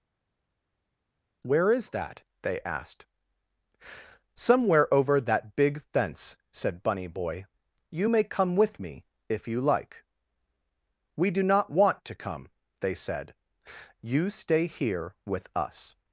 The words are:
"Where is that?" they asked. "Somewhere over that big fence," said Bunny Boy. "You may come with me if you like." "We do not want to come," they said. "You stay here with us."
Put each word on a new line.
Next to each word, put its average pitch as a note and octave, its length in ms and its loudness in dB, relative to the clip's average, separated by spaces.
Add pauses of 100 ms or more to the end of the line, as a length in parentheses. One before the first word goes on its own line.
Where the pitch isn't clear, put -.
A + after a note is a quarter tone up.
(1400)
"Where E3 280 4
is B3 180 -2
that?" - 320 -8 (200)
they F#2+ 240 -2
asked. D2+ 400 -8 (1300)
"Somewhere G#3+ 580 4
over C#3 300 4
that A2 340 -2
big C#3+ 240 2 (140)
fence," F2+ 420 -4 (160)
said F2+ 300 -4
Bunny G2 240 -2
Boy. F2 400 -6 (420)
"You F#3 220 -2
may A3 160 2
come F3+ 320 0
with G#3 240 2
me D2+ 240 -12 (240)
if G#2+ 180 -2
you A#2 140 -2
like." C3 420 -2 (1120)
"We F#3+ 160 2
do F#3+ 140 0
not G3 260 2
want F#3 320 2
to - 140 -12
come," D2 340 -10 (300)
they F#2+ 120 -2
said. D#2 420 -6 (680)
"You D3 300 0
stay E3 360 0
here F#2 480 -4 (100)
with F#2 300 -4
us." - 400 -6 (180)